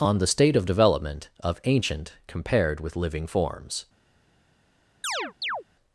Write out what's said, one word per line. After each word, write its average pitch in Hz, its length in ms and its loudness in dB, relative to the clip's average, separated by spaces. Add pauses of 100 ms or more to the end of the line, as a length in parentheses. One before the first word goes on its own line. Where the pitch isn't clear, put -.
On 101 160 2
the 92 80 2
State 143 300 4
of 101 100 2
Development 78 640 2 (120)
of 87 240 -4
Ancient 117 480 -2 (120)
compared 82 540 0
with 78 160 -8
Living 80 300 -4
Forms. - 580 -4 (2000)